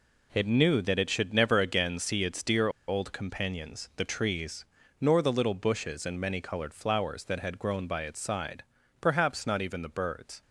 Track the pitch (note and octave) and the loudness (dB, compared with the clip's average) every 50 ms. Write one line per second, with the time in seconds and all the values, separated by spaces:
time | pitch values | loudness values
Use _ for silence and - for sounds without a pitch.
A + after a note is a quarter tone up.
0 | _ _ _ _ _ _ - G#2 G2+ G#2 A2+ B2+ D3+ F3 E3 A2+ F2+ G2 F#2+ F#2 | _ _ _ _ _ _ 0 0 2 4 6 6 6 6 4 2 2 2 2 2
1 | F#2+ - - - G#2+ F2+ G#2 A2 A#2 A2+ A#2 G#2 G2 F2+ - F#2 F2+ F2 F2 E2+ | 2 0 0 -2 0 2 4 4 6 6 6 4 4 4 2 2 2 2 0 -4
2 | - - A2 G2+ F#2+ F2+ E2+ - - - A2+ A2+ A2 G#2+ - _ _ - G2 G2 | -4 -2 0 0 0 -2 -2 -4 -2 0 2 2 2 0 -2 _ _ -2 -2 -2
3 | F#2+ - - - G2+ F#2 - - G2+ F#2+ F#2 E2+ D#2 D2+ - - - - _ - | -2 -4 -6 -8 -8 -8 -4 -4 -4 -2 -2 -6 -8 -10 -12 -14 -14 -14 _ -6
4 | F#2 - - - A2 G#2+ F#2 E2 E2 - - - - _ _ _ _ _ _ _ | -4 -4 -2 -2 0 0 0 -2 -4 -8 -8 -12 -16 _ _ _ _ _ _ _
5 | C3 C#3+ D#3+ E3+ D3+ C#3 B2 B2+ A#2+ A2+ G2 F#2 - A2 G#2+ - - F2 D2 - | 2 4 4 6 4 4 2 4 2 2 0 2 2 2 2 2 -4 -8 -8 -6
6 | - F2+ F2+ F2+ F#2 F#2+ F#2+ F2+ - - - F2 D#2 D2 - - - A2 G#2+ G#2+ | -6 -6 -4 -2 -2 -2 -2 -4 -4 -6 -6 -6 -6 -6 -10 -6 0 0 2 2
7 | G2 D#2 - - - - F#2+ F2+ - F#2 F2 - - G#2 G2+ F#2+ F#2 F2 F2+ D#2+ | 0 -2 -6 -10 -6 -6 -4 -4 -4 -6 -6 -4 -2 -2 -2 -2 -2 -4 -4 -4
8 | D#2 D2+ - - - - G#2+ F#2+ E2 D2 - - - _ _ _ _ _ _ _ | -4 -6 -8 -8 -4 -4 -4 -4 -4 -6 -10 -14 -18 _ _ _ _ _ _ _
9 | - E3+ C#3+ E3+ E3 D3 - - - - G#2 F#2+ F#2+ F2+ F#2+ F2 E2 D2+ - F#2+ | 0 0 2 4 2 0 0 -2 -2 0 0 0 -2 -4 -4 -6 -8 -6 -4 -2
10 | F#2 F2 D#2 - - - - - _ _ | -2 -2 -4 -6 -12 -16 -18 -18 _ _